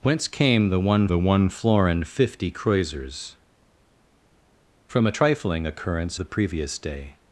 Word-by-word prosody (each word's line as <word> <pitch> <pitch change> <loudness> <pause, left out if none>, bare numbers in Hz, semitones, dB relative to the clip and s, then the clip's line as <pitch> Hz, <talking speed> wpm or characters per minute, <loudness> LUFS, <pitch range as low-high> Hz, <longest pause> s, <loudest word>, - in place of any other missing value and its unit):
Whence 155 +4 +1
came 120 -8 +3
the 95 -1 +1
one 105 +2 +3
the 90 -1 +1
one 95 +2 +3
florin 95 -5 +2
fifty 115 - -2
kreuzers? 80 -10 -3 1.5
From 120 -3 +2
a 105 - +2
trifling 105 - 0
occurrence 85 +2 -5
the 95 - -7
previous 80 -8 -3
day. 70 -2 -11
95 Hz, 130 wpm, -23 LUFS, 85-110 Hz, 1.5 s, came